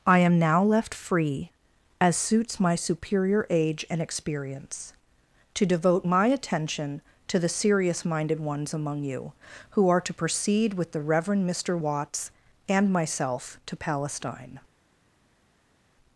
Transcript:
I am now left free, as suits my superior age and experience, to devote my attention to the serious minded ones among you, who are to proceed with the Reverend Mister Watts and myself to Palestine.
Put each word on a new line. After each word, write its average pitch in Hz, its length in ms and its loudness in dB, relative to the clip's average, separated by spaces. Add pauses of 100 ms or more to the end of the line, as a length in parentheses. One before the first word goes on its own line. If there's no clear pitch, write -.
I 180 140 6
am 175 200 6
now 165 240 4
left 214 320 2
free, 160 560 -2 (480)
as 175 180 4
suits - 420 0
my 175 140 2
superior 190 760 0
age 160 360 0
and 165 140 -4
experience, 139 920 -8 (600)
to 202 140 2
devote 180 400 2
my 180 220 4
attention 156 760 -2 (280)
to 190 120 0
the 170 80 0
serious 190 560 0
minded 156 340 0
ones 147 360 -6
among 147 300 -4
you, 135 280 -8 (380)
who 196 180 4
are 175 140 4
to - 100 -8
proceed 208 640 0
with 175 180 -4
the 160 80 -4
Reverend 170 460 2
Mister 175 320 -2
Watts 147 560 -4 (360)
and 196 240 4
myself 156 760 -2
to - 100 -10
Palestine. 143 840 -6 (1600)